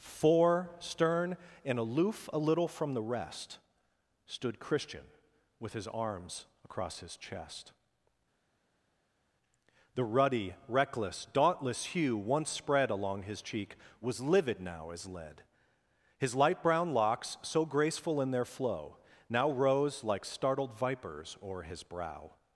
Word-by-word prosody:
Four, 170 +2 +5
Stern, 175 +1 +1 0.3
and 130 -3 -1
aloof 160 - 0
a 155 - +1
little 160 +3 +3
from 155 -3 -4
the 115 -3 -2
rest, 120 +1 -6 0.7
Stood - - -6
Christian, - - -3 0.5
with - - -9
his - - -7
arms 105 -7 -6 0.2
across - - -7
his - - -11
chest. - - -11 2.2
The 125 -1 0
ruddy, 120 -5 +3
reckless, 115 -7 0
dauntless 140 -4 +3
hue 145 -10 +1
once 140 +9 0
spread 140 -4 +2
Along 100 0 -3
his 105 0 -8
cheek 105 -4 -6 0.2
was 120 +1 -4
livid 170 - +3
now 85 -2 -9
as 85 +2 -10
lead; 80 -5 -13 0.7
His 135 -3 -1
light 145 +7 +5
brown 165 -2 +3
locks, 110 -2 +2
so 160 -1 +1
graceful 150 0 +1
in 130 - 0
their 125 -1 0
flow, - - -4 0.3
Now 120 +6 +3
rose 135 0 +2
like 105 -3 -1
startled 135 -2 -1
vipers 125 - -5
o'er 95 -3 -8
his 80 - -11
brow. - - -9
130 Hz, 130 wpm, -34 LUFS, 110-155 Hz, 2.2 s, Four